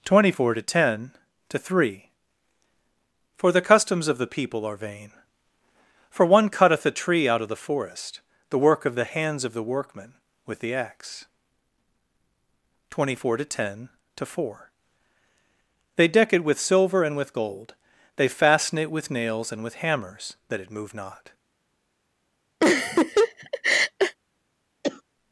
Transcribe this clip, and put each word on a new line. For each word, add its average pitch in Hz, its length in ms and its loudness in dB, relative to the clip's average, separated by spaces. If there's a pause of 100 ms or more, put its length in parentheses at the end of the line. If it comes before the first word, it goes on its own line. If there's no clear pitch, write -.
Twenty 196 320 4
four 120 200 0
to 113 80 -6
ten 127 480 0 (360)
to - 120 -6
three 123 500 -2 (1300)
For 185 140 2
the 180 100 4
customs 180 460 4
of 143 100 0
the 123 80 -2
people 117 400 -6
are 104 100 -6
vain: 104 360 -14 (960)
for - 160 2
one 202 240 6
cutteth 165 380 4
a 139 40 2
tree 165 380 0
out 117 140 2
of 104 60 -8
the 110 120 -8
forest, - 600 -8 (280)
the 143 80 -2
work 147 260 4
of 123 120 -2
the 120 100 -2
hands 156 380 -6
of 117 100 -6
the 113 80 -6
workman, 120 540 -8 (320)
with 110 120 -10
the 117 140 -6
axe. - 540 -10 (1600)
Twenty 135 280 -2
four 117 200 -2
to 143 80 -6
ten 110 440 -8 (260)
to 185 100 -8
four - 460 -8 (1300)
They 170 100 6
deck 220 260 4
it 175 100 2
with 151 160 0
silver 190 440 2
and 147 120 -2
with 143 200 -6
gold; 107 420 -8 (400)
they - 140 2
fasten 156 500 2
it 156 120 -4
with 156 200 -8
nails 113 400 -4
and 110 140 -10
with 113 100 -10
hammers, 110 640 -6 (100)
that 107 140 -6
it 92 100 -18
move 107 240 -12
not. 95 360 -16 (4000)